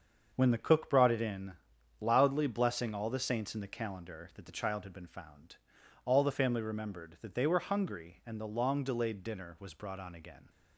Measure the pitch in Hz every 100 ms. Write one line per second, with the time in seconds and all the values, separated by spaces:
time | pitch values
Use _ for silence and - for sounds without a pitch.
0 | _ _ _ - 127 113 - 156 - 135
1 | 127 113 113 95 98 92 _ _ _ _
2 | 107 120 139 139 147 110 120 - 117 104
3 | 110 123 - 117 104 113 98 - 110 92
4 | 87 80 82 - 85 - 110 104 95 92
5 | 87 - 80 73 78 - _ _ - -
6 | - 131 143 135 131 117 110 107 107 90
7 | 82 85 104 123 147 175 - 208 175 95
8 | 82 - - 110 107 110 123 143 135 120
9 | 117 101 95 101 87 85 98 - 101 95
10 | 90 85 82 69 - _ _